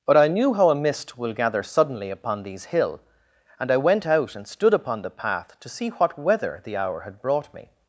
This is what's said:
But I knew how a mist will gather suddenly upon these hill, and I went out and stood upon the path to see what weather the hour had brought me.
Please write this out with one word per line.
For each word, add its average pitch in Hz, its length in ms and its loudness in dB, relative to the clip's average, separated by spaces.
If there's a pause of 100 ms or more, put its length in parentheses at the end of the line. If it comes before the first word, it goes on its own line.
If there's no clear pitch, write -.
But 143 120 6
I 151 100 8
knew 226 260 0
how 196 160 4
a 147 60 4
mist 147 420 -4
will 117 160 -6
gather 110 300 -2
suddenly 127 460 0
upon 104 340 -6
these 95 220 -12
hill, 104 360 -2 (580)
and 127 120 -2
I 131 60 4
went 165 300 2
out 156 300 0
and 104 120 -14
stood 214 260 2
upon 113 280 -2
the 92 80 -8
path 92 500 -6
to 127 100 -16
see 233 200 -8
what - 280 0
weather 143 460 -2
the 104 120 -10
hour 92 260 -4
had 98 200 -16
brought 143 320 -2
me. - 160 -18 (200)